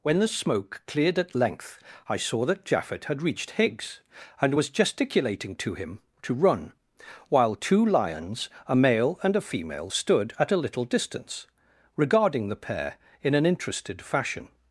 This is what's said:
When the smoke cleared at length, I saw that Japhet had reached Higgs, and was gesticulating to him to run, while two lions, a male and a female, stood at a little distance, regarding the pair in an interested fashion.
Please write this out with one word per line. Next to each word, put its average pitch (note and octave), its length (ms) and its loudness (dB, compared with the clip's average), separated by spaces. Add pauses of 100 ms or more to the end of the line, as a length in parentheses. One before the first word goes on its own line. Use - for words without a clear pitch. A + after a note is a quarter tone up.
When D3+ 140 2
the G#3+ 100 4
smoke - 600 -2
cleared D#3+ 320 2
at F3 160 -4
length, A#2+ 420 0 (320)
I G#2+ 80 0
saw A#2 280 -2
that F3+ 200 -2
Japhet - 400 -2
had C#3+ 160 -4
reached - 300 -4
Higgs, - 480 -2 (400)
and C#3 160 2
was C#3+ 160 2
gesticulating C3+ 880 0
to G2+ 160 -4
him F2 260 -10 (220)
to C3 120 -4
run, B2+ 380 2 (560)
while A#2+ 260 4
two G#3 320 2
lions, G2 600 0 (180)
a B2+ 120 2
male C3 460 4
and G3 120 2
a G3 60 0
female, E2 480 -6
stood A2 520 0
at D3+ 140 2
a F#3+ 40 2
little C3 280 -4
distance, - 640 -4 (500)
regarding D3+ 520 2
the G#2+ 80 -4
pair D#2 400 -6 (260)
in C#3+ 100 2
an D3 140 4
interested - 560 -2
fashion. B2 460 -4 (220)